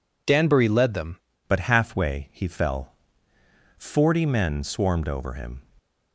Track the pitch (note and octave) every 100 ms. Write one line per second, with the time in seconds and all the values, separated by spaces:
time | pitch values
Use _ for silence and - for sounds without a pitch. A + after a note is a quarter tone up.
0 | _ _ - C#3+ E3 C#3 A2+ A2 B2+ G2
1 | D#2+ F2 _ _ _ F#2+ F#2 A#2 A2+ -
2 | D2+ C#2 C#2+ - F2+ - D#2 C2+ C2 _
3 | _ _ _ _ _ _ _ _ - D3+
4 | D#3 E3+ D#3 A#2+ E2+ D2 C#2 - G2 E2+
5 | D2+ C#2 B1+ C2 A#1+ B1+ _ _ _ _
6 | _